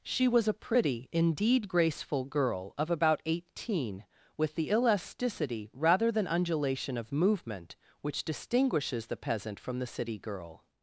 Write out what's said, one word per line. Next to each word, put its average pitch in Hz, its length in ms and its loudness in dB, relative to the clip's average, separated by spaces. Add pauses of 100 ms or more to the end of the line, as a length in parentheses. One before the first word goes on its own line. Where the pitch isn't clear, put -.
She - 240 0
was 226 200 4
a 214 120 0
pretty, 143 520 0
indeed 196 560 2
graceful 160 580 0
girl 127 520 -2
of 156 120 -2
about 160 360 2
eighteen, 160 800 -4 (320)
with 156 180 -2
the 160 140 -2
elasticity 202 1040 -2
rather 180 360 2
than 202 160 0
undulation 151 720 0
of 117 140 -4
movement 139 640 0 (260)
which - 220 -6
distinguishes 160 840 0
the 113 100 -4
peasant 110 420 -4
from 127 220 -4
the 123 120 -4
city 113 240 -4
girl. 90 460 -10 (200)